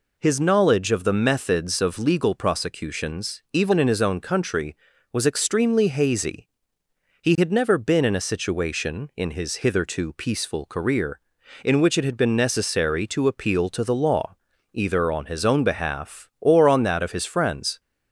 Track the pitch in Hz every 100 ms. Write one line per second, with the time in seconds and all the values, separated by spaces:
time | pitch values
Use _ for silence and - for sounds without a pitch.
0 | _ _ 156 135 165 202 185 104 98 104
1 | 92 101 120 135 - 87 85 - 92 87
2 | 123 175 117 92 95 87 87 - 80 -
3 | 78 82 107 - _ 170 196 185 131 104
4 | 104 90 - 185 175 85 76 - _ _
5 | _ 123 135 - - 214 233 226 202 135
6 | 143 113 80 - _ _ _ _ _ _
7 | _ _ 160 170 170 214 240 170 117 165
8 | 127 95 - - - 87 82 - 80 82
9 | 143 - 90 78 78 - 127 95 82 -
10 | 82 - - 107 - 82 69 90 95 135
11 | 76 69 _ _ _ - - 139 165 165
12 | 135 120 120 113 123 - - 98 80 80
13 | 107 - 135 - 110 90 90 - 117 123
14 | 156 104 - _ _ _ _ - 98 90
15 | 85 78 76 82 107 143 107 82 82 71
16 | 76 - - _ 143 165 147 135 110 85
17 | 87 90 - 175 139 71 - - _ _
18 | _